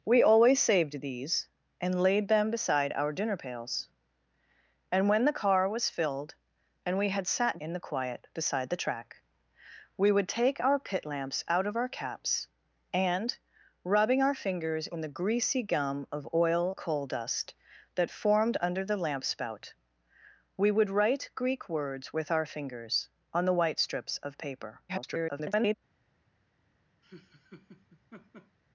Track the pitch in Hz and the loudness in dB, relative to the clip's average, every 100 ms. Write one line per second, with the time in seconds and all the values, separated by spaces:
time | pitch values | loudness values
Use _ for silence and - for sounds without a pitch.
0 | - 247 214 220 240 269 - 196 151 143 | 4 6 8 8 8 6 4 4 2 -2
1 | 139 123 147 - - _ _ _ 185 180 | -6 -6 -4 -4 -6 _ _ _ -2 2
2 | 185 202 202 214 214 233 - 147 143 139 | 4 2 2 2 2 -2 0 0 2 0
3 | 147 151 226 190 135 120 120 - - _ | -2 -2 -4 -4 -6 -8 -6 -8 -8 _
4 | _ _ _ _ _ _ _ _ _ 185 | _ _ _ _ _ _ _ _ _ 2
5 | 202 214 262 294 202 190 190 220 - - | 4 4 2 2 2 4 2 -2 -4 -2
6 | 156 135 151 - _ _ _ _ 185 185 | -2 -2 -8 -14 _ _ _ _ -4 0
7 | 202 196 180 - 240 175 156 175 - 139 | 0 -2 -4 -2 -2 -2 -6 -8 -6 -4
8 | 127 123 - - - 135 127 180 - 120 | -4 -6 -10 -6 -4 -2 -2 -4 -4 -6
9 | 120 - _ _ _ _ - - - - | -10 -20 _ _ _ _ -20 -20 -18 2
10 | 202 202 190 - 247 269 262 285 - 196 | 4 4 0 2 2 2 0 0 0 -6
11 | 151 143 135 - - 175 196 220 247 - | -4 -4 -4 -6 -2 0 0 -2 -4 -4
12 | 131 120 - - - _ _ _ _ 180 | -8 -6 -4 -4 -6 _ _ _ _ 0
13 | 185 180 233 - _ _ _ _ 180 208 | 2 0 -2 -8 _ _ _ _ 2 2
14 | 214 262 269 277 196 180 160 160 156 165 | 4 4 2 0 -2 -2 -2 -2 -4 -6
15 | 156 143 190 233 - 254 214 156 143 139 | -6 -2 0 0 0 -2 0 0 0 -2
16 | - 147 139 165 165 170 175 190 - 147 | -4 -8 -2 2 4 2 0 -2 -2 -2
17 | 139 127 117 - - - _ - _ - | -2 -4 -4 -6 -8 -14 _ -20 _ -2
18 | 170 - 208 208 226 226 180 180 196 208 | -2 0 2 4 2 0 0 -2 -2 -2
19 | 165 139 - - 120 107 - - _ _ | 0 -2 -4 -6 -6 -6 -14 -20 _ _
20 | _ _ - _ _ - 208 208 202 196 | _ _ -20 _ _ 2 4 4 4 4
21 | 208 277 - - 254 262 - 160 143 135 | 2 2 -4 -4 -2 -2 -2 -2 -2 -6
22 | - 160 151 160 151 156 143 123 113 - | -4 -6 0 0 0 -6 -8 -8 -6 -6
23 | - _ _ 175 185 180 165 - - 135 | -6 _ _ 0 2 2 2 0 -4 -4
24 | - - 143 143 147 131 110 - - 185 | -6 -8 -10 -10 -10 -10 -12 -14 -10 -8
25 | - 165 165 147 151 208 220 214 _ _ | -6 -4 -4 -4 -2 0 0 -2 _ _
26 | _ _ _ _ _ _ _ _ _ _ | _ _ _ _ _ _ _ _ _ _
27 | _ 180 _ 147 _ 185 _ - _ 160 | _ -20 _ _ _ -20 _ -20 _ _
28 | _ 208 _ 214 _ _ _ | _ -20 _ -20 _ _ _